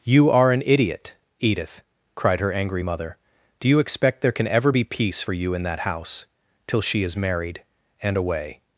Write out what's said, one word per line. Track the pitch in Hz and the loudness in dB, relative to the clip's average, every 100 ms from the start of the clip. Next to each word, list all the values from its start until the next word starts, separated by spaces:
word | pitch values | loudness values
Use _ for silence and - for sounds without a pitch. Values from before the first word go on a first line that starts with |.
"You | - 139 147 | 4 4 6
are | 127 127 | 6 4
an | 127 | 2
idiot, | 135 139 101 73 - _ _ _ | 2 2 2 -2 -12 _ _ _
Edith," | 113 92 80 - _ _ _ | -2 -2 -6 -14 _ _ _
cried | - 104 90 | -2 0 0
her | 98 | -2
angry | 98 98 92 | -2 -4 -4
mother. | 87 82 82 - _ _ _ _ | -4 -6 -8 -12 _ _ _ _
"Do | 127 | 2
you | 147 | 4
expect | 143 - 135 - | 2 0 0 2
there | 131 | -2
can | - 110 | 0 0
ever | 117 135 | 2 2
be | 127 | 0
peace | 113 - 107 - | -2 -2 -2 0
for | - | -4
you | 90 90 | -4 -2
in | 90 | -2
that | 87 82 | -4 -4
house, | 95 82 82 - - _ _ _ - | -6 -6 -6 -6 -8 _ _ _ -4
till | 117 | -2
she | - 107 | 0 -2
is | 90 92 | -2 -2
married, | 98 87 85 85 _ _ _ _ | -4 -4 -6 -12 _ _ _ _
and | 104 98 | -2 -2
away?" | 90 80 73 - _ | -2 -4 -6 -14 _